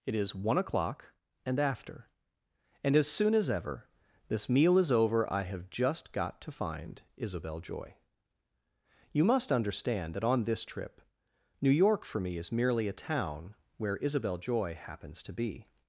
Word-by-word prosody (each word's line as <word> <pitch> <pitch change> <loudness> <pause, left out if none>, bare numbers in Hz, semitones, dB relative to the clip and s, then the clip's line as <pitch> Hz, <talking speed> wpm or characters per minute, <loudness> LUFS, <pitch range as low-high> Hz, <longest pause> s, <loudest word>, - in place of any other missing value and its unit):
It - - -3
is 100 -2 0
one 100 +4 0
o'clock - - -2 0.3
and 130 +1 0
after, 140 -5 -3 0.7
and 140 +1 +4
as 150 -1 +6
soon 210 +8 +3
as 215 -2 +3
ever - - -5 0.4
this 105 +1 -2
meal 165 +9 +7
is 175 -7 +2
over 115 -1 +4
I 100 +1 0
have 95 -1 -8
just 130 - -1
got - - -4
to - - -7
find - - -7 0.2
Isabel 85 -6 -6
Joy. 85 - -10 1.2
You 155 +3 +4
must 245 - +4
understand 105 -6 -1
that - - -3
on 120 0 +3
this 115 0 -1
trip - - -10 0.6
New 135 -1 +5
York 195 +8 +5
for 110 - -4
me 90 -2 -4
is 85 - -6
merely 120 -2 +1
a 100 - -4
town 80 +8 -4 0.2
where 100 -3 -2
Isabel 140 -11 -1
Joy 100 -2 -2
happens 85 - -11
to - - -9
be." 115 -5 -5
115 Hz, 165 wpm, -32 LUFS, 95-140 Hz, 1.2 s, meal